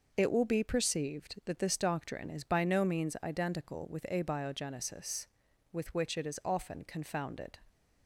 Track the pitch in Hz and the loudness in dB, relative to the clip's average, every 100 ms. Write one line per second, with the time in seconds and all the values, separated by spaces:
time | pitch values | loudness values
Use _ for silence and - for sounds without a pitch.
0 | _ - 190 233 233 220 214 247 - 170 | _ 2 4 4 4 4 4 2 2 0
1 | 143 151 - - - 170 190 - 185 170 | -2 -4 -10 -8 -4 0 0 4 2 2
2 | - - - 160 - 170 175 185 190 165 | -2 -8 -6 -8 2 4 6 4 4 2
3 | 160 - - 156 175 175 - 82 - 156 | 0 -2 -4 -2 -2 -2 -6 -8 -6 -8
4 | - 180 156 147 139 139 139 127 - - | -2 -2 0 -2 -2 -4 -6 -6 -6 -6
5 | - - - _ _ _ _ 170 156 170 | -6 -6 -8 _ _ _ _ -6 -2 0
6 | 160 - 151 147 - 185 - - 156 160 | 0 -2 -4 -4 0 0 -2 -10 -6 -6
7 | 151 156 135 - - - - _ _ _ | -4 -4 -4 -6 -10 -12 -20 _ _ _